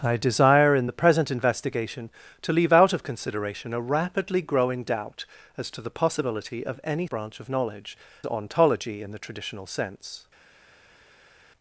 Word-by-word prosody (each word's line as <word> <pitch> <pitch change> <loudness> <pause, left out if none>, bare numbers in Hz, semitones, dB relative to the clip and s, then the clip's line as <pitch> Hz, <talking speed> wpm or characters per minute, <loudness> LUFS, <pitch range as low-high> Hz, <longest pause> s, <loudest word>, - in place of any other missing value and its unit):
I 120 -1 +1
desire 135 +5 +6
in 130 -3 +1
the 125 - -6
present 165 -3 +4
investigation 120 -1 -2 0.3
to 165 - -1
leave 170 0 +3
out 185 +3 +8
of 180 - -3
consideration 105 -3 -7
a 120 - -3
rapidly 180 - -1
growing 125 -6 0
doubt 105 -2 -6 0.3
as - - -6
to - - -11
the - - -8
possibility 125 -9 -3
of 130 - -7
any 160 +3 -3
branch 110 -3 -8
of - - -16
knowledge 115 -6 -5 0.3
ontology 110 -1 0
in 100 - -12
the 105 - -12
traditional - - -10
sense. - - -8
130 Hz, 150 wpm, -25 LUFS, 115-160 Hz, 0.3 s, out